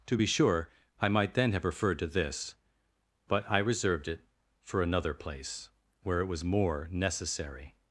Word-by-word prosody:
To 125 - +2
be 110 -2 +4
sure, 85 -4 +4 0.3
I 105 - +4
might 100 -2 +3
then 125 -3 +4
have 95 - -1
referred - - 0
to - - -2
this - - -2 0.7
but 100 +1 +2
I 100 - +4
reserved 100 -7 +1
it 80 0 -5 0.4
for 95 - -1
another 90 0 +1
place, 70 -3 -9 0.3
where 90 -1 0
it 95 - 0
was 85 -2 -5
more 90 -5 +1
necessary. 75 -6 -3
90 Hz, 165 wpm, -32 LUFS, 80-100 Hz, 0.7 s, be